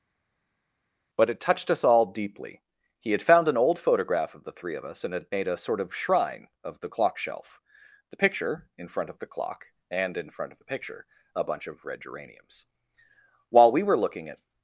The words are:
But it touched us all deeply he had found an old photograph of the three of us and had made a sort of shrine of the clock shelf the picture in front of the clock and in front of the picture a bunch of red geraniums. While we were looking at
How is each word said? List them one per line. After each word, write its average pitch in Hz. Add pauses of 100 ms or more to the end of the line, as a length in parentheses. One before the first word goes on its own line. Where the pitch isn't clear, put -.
(1160)
But 113
it -
touched -
us 151
all 117
deeply 98 (360)
he 113
had 104
found 170
an 135
old 143
photograph 90
of 78
the 76
three 82
of 67
us 73
and 90
had 87
made 95
a 87
sort 107
of 92
shrine 87 (180)
of 87
the 90
clock 101
shelf - (500)
the -
picture 180
in 87
front 82
of -
the -
clock - (240)
and 92
in 78
front 71
of -
the -
picture - (300)
a 85
bunch 76
of 76
red 67
geraniums. 65 (840)
While 117
we 165
were 196
looking 85
at 67 (240)